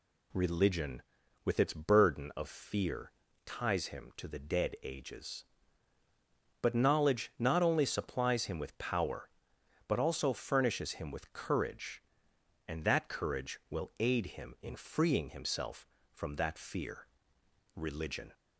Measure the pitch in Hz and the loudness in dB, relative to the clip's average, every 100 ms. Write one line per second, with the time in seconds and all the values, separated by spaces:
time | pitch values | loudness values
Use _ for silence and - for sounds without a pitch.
0 | _ _ _ 95 90 85 101 87 73 62 | _ _ _ 0 0 4 4 4 -4 -6
1 | _ _ _ _ - - 98 78 76 104 | _ _ _ _ 0 2 2 0 6 8
2 | 95 73 71 - 76 - - 104 90 60 | 8 4 -8 -8 -8 -10 -4 -2 0 -2
3 | - _ _ _ - - 120 95 - 69 | -10 _ _ _ -14 -4 -2 0 -2 -10
4 | 58 - 80 73 71 90 82 - 67 67 | -12 -12 -8 -8 0 2 2 -2 -10 -10
5 | 65 - - - - _ _ _ _ _ | -12 -12 -12 -14 -16 _ _ _ _ _
6 | _ _ _ _ _ _ 120 117 135 151 | _ _ _ _ _ _ 0 4 4 6
7 | 147 123 - - 120 170 170 160 139 - | 4 2 -4 0 2 4 4 4 2 0
8 | - - 123 120 - 85 71 _ - 87 | -4 0 2 0 -2 -4 -4 _ -2 0
9 | 80 - - _ _ _ _ _ - 107 | 0 -2 -10 _ _ _ _ _ -2 0
10 | 147 160 143 120 - 135 127 - 80 - | 2 2 0 0 0 2 2 0 -6 -6
11 | 78 69 - - - 139 73 - - - | -6 -8 -10 -14 0 2 2 -4 -12 -14
12 | _ _ _ _ _ _ - 82 85 139 | _ _ _ _ _ _ -8 0 2 2
13 | - - 82 67 67 - _ 80 90 - | 0 -4 -2 -2 -6 -12 _ -6 -6 -2
14 | 117 127 87 - - - - - - - | 2 2 -2 -10 -14 -12 -10 -10 -6 2
15 | 170 113 69 71 65 - 60 - - _ | 4 4 0 -6 -4 -4 -4 -8 -20 _
16 | _ - 76 73 80 - - 95 64 - | _ -6 -6 -2 -2 -4 -8 -6 -6 -10
17 | - _ _ _ _ _ _ - 78 73 | -16 _ _ _ _ _ _ -6 -6 -4
18 | 78 - 55 - _ | -4 -6 -10 -20 _